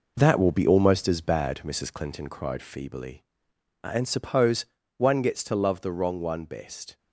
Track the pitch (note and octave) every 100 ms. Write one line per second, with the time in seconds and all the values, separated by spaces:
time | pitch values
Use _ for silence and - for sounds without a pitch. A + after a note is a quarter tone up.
0 | _ - D3 - F#2 - - F#2+ G2 F#2+
1 | - E2+ E2 D#2+ C#2 C#2 D2+ C#2+ C2+ -
2 | D2 C#2+ C#2+ - D2 B1+ - C#2 C2+ C2
3 | B1+ C2 _ _ _ _ _ _ - -
4 | - B2 - C3+ A#2+ A#2 - _ _ _
5 | B2+ C#3 B2 - - G#2 G2 F#2 F#2+ F2
6 | F2+ F2+ E2+ E2 D#2+ A#1 - - - _
7 | _